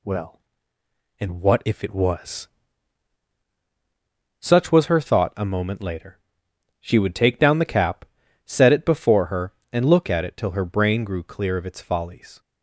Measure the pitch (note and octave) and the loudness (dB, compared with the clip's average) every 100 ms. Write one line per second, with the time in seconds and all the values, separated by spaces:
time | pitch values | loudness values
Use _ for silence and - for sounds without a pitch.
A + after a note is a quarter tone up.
0 | G#2 F#2+ D#2+ _ _ _ _ _ _ _ | -6 -8 -8 _ _ _ _ _ _ _
1 | _ _ G2 F2 F#2+ G#2 - - G2 F#2+ | _ _ -10 0 2 2 -2 -6 -8 -2
2 | F#2 E2+ - - - _ _ _ _ _ | -2 -2 -10 -16 -16 _ _ _ _ _
3 | _ _ _ _ _ _ _ _ _ _ | _ _ _ _ _ _ _ _ _ _
4 | _ _ _ _ - F3 - D#3+ D3+ E3 | _ _ _ _ 2 2 6 2 4 -2
5 | - G#2 F2 - G2+ F#2+ F2+ G2 F#2+ E2 | 2 0 0 -4 -6 -4 -6 -6 -8 -10
6 | F#2+ _ _ _ _ _ _ _ - A2+ | -14 _ _ _ _ _ _ _ 0 0
7 | G2 - A#2+ - D3 D#3 E3 G#2 E2+ - | 0 0 0 2 2 2 0 0 -2 -4
8 | - _ _ _ - - B2+ D3 - D#3 | -16 _ _ _ -14 4 4 4 0 0
9 | - G#2 E2 F#2 F2+ _ _ A#2+ C3 F3 | 2 2 2 -4 -6 _ _ -2 2 2
10 | - E2+ F2 - G2+ F#2 F2+ G2+ G#2 A2+ | 2 -4 -4 -8 -6 -4 -4 0 0 0
11 | G#2+ F#2 E2 - G2 F#2 F2+ - - F2 | -4 -8 -10 -6 -4 -4 -8 -14 -6 -6
12 | E2+ D#2+ - - _ _ | -6 -14 -20 -20 _ _